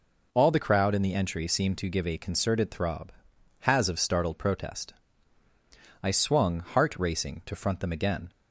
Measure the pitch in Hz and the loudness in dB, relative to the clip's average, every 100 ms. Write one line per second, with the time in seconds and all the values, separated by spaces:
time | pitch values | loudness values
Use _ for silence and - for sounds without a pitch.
0 | _ _ _ 120 147 151 - 101 101 104 | _ _ _ 2 4 2 2 4 4 2
1 | 98 95 92 82 82 - 95 92 95 92 | 0 0 -2 -2 -4 0 0 -2 -2 -2
2 | 85 80 - 85 - 113 104 - 87 78 | -2 -4 -4 -2 0 0 0 -2 -4 -4
3 | - - _ _ _ _ - 135 92 82 | -12 -20 _ _ _ _ 2 4 2 -2
4 | - 90 85 78 101 95 - - - - | 0 0 0 0 -2 -2 -6 -10 -14 -16
5 | _ _ _ _ _ _ _ - - - | _ _ _ _ _ _ _ -20 -20 -6
6 | 95 - - 147 95 85 87 123 151 - | -2 0 2 4 2 0 0 2 2 0
7 | 90 80 69 73 - - 101 92 90 80 | -2 -2 -6 -10 -12 -4 -4 -2 -4 -2
8 | 98 85 90 _ _ | -2 -2 -8 _ _